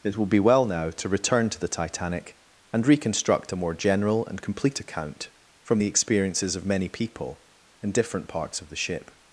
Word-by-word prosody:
It 105 Hz, 0 st, -3 dB
will 105 Hz, -2 st, 0 dB
be 105 Hz, +2 st, +5 dB
well 125 Hz, +5 st, +7 dB
now 85 Hz, -6 st, -2 dB
to 80 Hz, +2 st, -6 dB
return 110 Hz, +4 st, +2 dB
to -, -, -6 dB
the -, -, -2 dB
Titanic 85 Hz, 0 st, -5 dB, 0.4 s
and 115 Hz, +3 st, +1 dB
reconstruct 145 Hz, -9 st, +3 dB
a 95 Hz, -, -4 dB
more 85 Hz, -2 st, -3 dB
general 105 Hz, +4 st, +2 dB
and 95 Hz, -, -10 dB
complete 135 Hz, +7 st, -1 dB
account 80 Hz, -8 st, -9 dB, 0.3 s
from 115 Hz, -, +1 dB
the 105 Hz, -1 st, +2 dB
experiences 95 Hz, -3 st, +2 dB
of 95 Hz, -, -8 dB
many 95 Hz, -2 st, 0 dB
people 115 Hz, +4 st, -7 dB, 0.4 s
in 100 Hz, -, -2 dB
different -, -, -1 dB
parts -, -, -5 dB
of -, -, -19 dB
the -, -, -14 dB
ship. -, -, -4 dB
100 Hz, 195 wpm, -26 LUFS, 95-110 Hz, 0.4 s, well